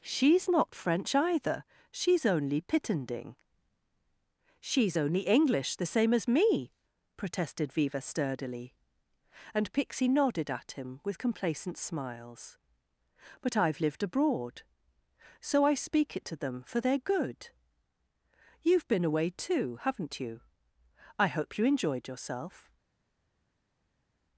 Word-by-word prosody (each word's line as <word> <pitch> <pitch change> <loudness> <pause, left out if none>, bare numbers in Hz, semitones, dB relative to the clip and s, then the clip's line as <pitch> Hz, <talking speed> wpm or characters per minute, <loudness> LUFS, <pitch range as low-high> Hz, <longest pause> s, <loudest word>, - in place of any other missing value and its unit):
"She's 330 +8 +4
not 340 -3 +3
French 175 +6 -1
either; 315 +3 +1 0.3
she's 360 - +2
only 150 -8 +2
pitending. 165 - -3 1.2
She's 210 - +1
only 165 +4 +2
English 210 - +3
the 180 - -3
same 225 +5 +3
as 235 - +2
me," 320 - +3 0.5
protested 170 - -4
Viva 140 -1 0
sturdily; 130 -3 -5 0.8
and 215 -2 0
Pixie 270 -2 0
nodded 255 - +2
at 125 - -6
him 130 0 -11
with 200 -3 -4
complacent 180 - -3
smiles. 120 -6 -8 0.8
"But 245 -4 -1
I've 165 -6 +2
lived 150 +2 -1
abroad; 205 - 0 0.8
so 285 0 +3
I 295 - +5
speak 300 -2 0
it - - -5
to 165 - -7
them 130 -4 -6
for 235 - -2
their 260 +3 +2
good. 385 +9 -2 1.1
You've 345 0 +4
been 195 -7 +2
away 160 +1 +1
too, 195 - -2
haven't 190 - -3
you? 115 -2 -8 0.8
I - - +5
hope 150 - -5
you 220 - +3
enjoyed 165 - +1
yourself?" 125 -1 -9
180 Hz, 120 wpm, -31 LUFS, -, 1.2 s, I